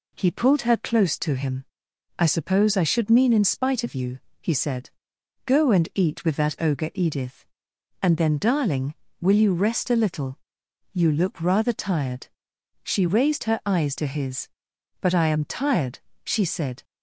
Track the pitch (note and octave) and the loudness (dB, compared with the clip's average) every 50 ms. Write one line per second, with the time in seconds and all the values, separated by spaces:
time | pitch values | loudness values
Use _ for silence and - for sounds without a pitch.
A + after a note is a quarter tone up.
0 | _ _ _ - - F3 - - - C4 C#4+ - - A#3 A#3+ - - - A#3 A3+ | _ _ _ 0 0 0 0 2 2 2 2 2 2 0 0 0 0 0 2 2
1 | G3+ E3+ - - - D#3 C#3 B2+ B2+ C3+ C3 C3 - _ _ _ _ _ _ _ | 2 2 0 -4 -4 -4 -2 -2 -2 -4 -4 -6 -8 _ _ _ _ _ _ _
2 | _ _ _ - E3+ D#3+ - F3 - - F#3+ G3 G#3 G#3+ - G3 E3+ - - A#3+ | _ _ _ 0 0 0 0 -2 -2 0 2 2 2 2 2 0 0 0 0 -2
3 | G#3+ G3+ A3+ B3 C4 B3+ A#3 G#3+ G3+ - - - B3+ C4 C4+ B3 - A#3+ - C3 | 2 4 4 4 4 4 2 2 2 0 -2 -2 -2 -2 -2 -2 -4 -6 -4 -4
4 | B2 B2 B2+ C3 _ - - _ _ - D3 - - D3 C3 B2+ - - _ _ | -4 -4 -6 -10 _ -20 -20 _ _ -2 -2 -2 -2 -4 -4 -4 -8 -12 _ _
5 | _ _ _ _ _ _ _ _ _ - C4 D4+ D#4 C4+ G#3 F3 E3 - _ - | _ _ _ _ _ _ _ _ _ 0 2 2 4 4 4 4 2 0 _ 0
6 | F#3 D#3 - - - E3 C#3+ - D3+ D3+ - - E3 D#3 C#3+ C3+ D#3 D#3+ _ - | 0 0 0 -2 -4 -2 0 0 -2 -2 -2 -2 -2 -2 0 -2 -4 -6 _ -2
7 | F3+ E3 D3 C#3 B2+ B2+ _ _ _ _ _ _ _ _ _ _ _ _ _ _ | -2 -2 -2 -4 -6 -6 _ _ _ _ _ _ _ _ _ _ _ _ _ _
8 | - F3+ E3+ D3+ E3 D#3 D3+ D3 G3 A3+ C4 D4+ C#4 G3 C#3+ C3 C3 C#3+ - _ | 0 0 2 2 2 0 0 0 0 0 0 0 0 0 0 -2 -2 -4 -8 _
9 | - - _ _ E3+ F#3 G3+ G#3 A3 G3+ F3+ E3 G3 A3 A#3 - - - A#3+ A#3 | -20 -20 _ _ 0 2 4 4 4 2 2 0 0 -2 -2 -4 -2 -2 0 0
10 | A3+ F#3+ - - C#3 C3 C3+ _ _ _ _ _ _ _ _ _ _ _ _ F3+ | 0 -2 -2 -4 -6 -6 -6 _ _ _ _ _ _ _ _ _ _ _ _ 0
11 | E3+ D#3+ D3 D3 F3 F#3 _ - E3 F3 F#3 G#3 A3 A#3+ A#3 - - G3 F#3 D#3 | 2 2 2 2 0 -2 _ -2 0 0 2 2 0 0 -4 -4 -2 -2 -2 0
12 | C#3 B2+ B2+ B2 - _ _ _ _ _ _ _ _ _ _ _ _ - - G#3 | 0 -2 -4 -8 -10 _ _ _ _ _ _ _ _ _ _ _ _ -6 -2 0
13 | F#3 E3 F3+ A3+ C4+ D4+ D4 - - A3 A3+ - _ G3+ F#3+ E3+ D3+ C#3+ C#3 - | 0 2 2 2 2 2 0 -2 -2 -2 -2 -2 _ 0 0 2 0 0 -2 -4
14 | D#3 C3+ C3+ D3+ C#3 C3 B2+ - - _ _ _ _ _ _ _ _ _ _ _ | -6 -4 -2 -4 -4 -4 -6 -8 -12 _ _ _ _ _ _ _ _ _ _ _
15 | - F3+ F3 F3 E3 D#3 D#3 D3+ D3+ - - - C4+ D4 C4 F3 C3+ B2 - - | -2 0 2 2 2 2 2 0 -2 -4 -6 -4 -2 0 0 0 0 -2 -6 -12
16 | _ - - _ _ - - A3 G3 - - - D3+ C3 B2 - _ _ _ _ | _ -20 -20 _ _ -6 -2 -2 -2 -2 -2 -4 -4 -4 -4 -8 _ _ _ _